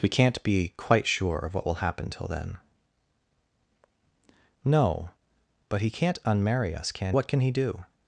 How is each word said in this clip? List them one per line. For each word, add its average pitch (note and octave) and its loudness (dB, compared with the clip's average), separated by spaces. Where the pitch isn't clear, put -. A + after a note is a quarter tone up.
We G2+ 2
can't B2+ 2
be F#2+ 2
quite - 2
sure F2 0
of - -6
what F#2+ -4
will E2+ 0
happen - -4
till - -8
then." E2+ -6
"No F#2+ 2
but G#2 0
he G#2+ 2
can't F3 -2
unmarry G#2 2
us, - -6
can F#2+ -2
what C3 0
can C#3 0
he B2+ 2
do? B2 -4